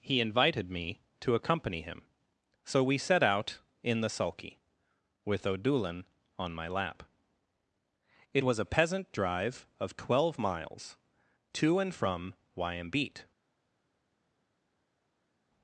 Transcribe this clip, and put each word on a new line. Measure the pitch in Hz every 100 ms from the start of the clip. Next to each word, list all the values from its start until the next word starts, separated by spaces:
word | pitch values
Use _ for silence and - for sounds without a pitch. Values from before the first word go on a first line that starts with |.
He | - 131
invited | 113 110 151 123 90
me | 87 82 - _ _
to | -
accompany | 117 - 165 117 85
him, | 80 - _ _ _ _ _ _
so | - 139
we | 131 139
set | - 180
out | 117 101 - - _ _
in | 120 113
the | 110
sulky | - 90 - 82 - _ _ _ _ _ _
with | - 98
O'Doolan | 98 95 120 143 92 87 - _ _ -
on | 90
my | 82 82
lap. | 95 92 - - _ _ _ _ _ _ _ _ _ _ _ _
It | 135
was | 127 110
a | 101
peasant | - 165 190 185
drive | - 92 90 110 127 - _
of | 95 -
twelve | - 127 165 147
miles | 104 85 78 - - - _ _ _ _ _
to | - 151 185
and | 190
from | 170 98 90 90 - _
Wyambeet. | - 87 87 87 139 147 - - _ _ _ _ _ _ _ _ _ _ _ _ _ _ _ _ _ _ _ _ _ _ _